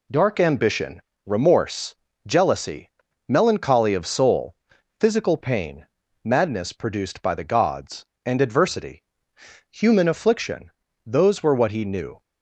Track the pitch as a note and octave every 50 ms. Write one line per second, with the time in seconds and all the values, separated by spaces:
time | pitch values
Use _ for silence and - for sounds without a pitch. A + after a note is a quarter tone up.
0 | _ _ A2+ D3 F#3 G#3 G#3 - F3+ E3 D3 G#2+ A#2 G#2+ - - D2 C2+ F2 F2
1 | _ _ _ _ _ F#2+ G#2 G#2+ C3+ F3 D#3+ A2 C#2+ - - - - - - _
2 | _ _ _ _ _ F#2+ G#2 E3 F#3+ D#3+ A2+ - - G2 D#2 C#2+ - _ _ _
3 | _ _ _ _ _ - B2 D#3 G#3+ A#3 G#3+ G3 - - C3 A#2+ A2 G#2+ G2 F#2
4 | E2 - - - C3 B2+ G2 D2 B1 C#2 _ _ _ _ _ _ _ _ _ _
5 | - A3 G#3 A3+ - F#3+ E3 - - B2 B2+ G#2 E2+ D2+ C#2 C#2+ - _ _ _
6 | _ _ _ _ _ A2+ A#2+ C#3+ F3 E3 A#2+ F#2+ F2 - - _ - A2+ G2+ G#2
7 | G2 F#2 - - - F#2 F2 E2 E2 D2+ A#2 A#2 A2 D2+ C#2 C2+ C2+ - - -
8 | - _ _ _ _ B2 B2+ B2+ C#3 B2+ G#2 C#3+ F#3 E3+ - - - C#2 C2 _
9 | _ _ _ _ _ _ _ _ - - - _ _ _ _ - G#3 A3+ A#3 G3
10 | F3 E3+ D#3 - - G#3+ A#3 - - - D#2+ - - - _ _ _ _ _ _
11 | _ A2+ A2 C#3 F3+ G3+ G#3 - - D#3 C#3 A#2+ A#2 G#2+ G#2 A2 G#2+ G2 F#2+ F#2
12 | D#2 B1+ A#1 _ _ _ _ _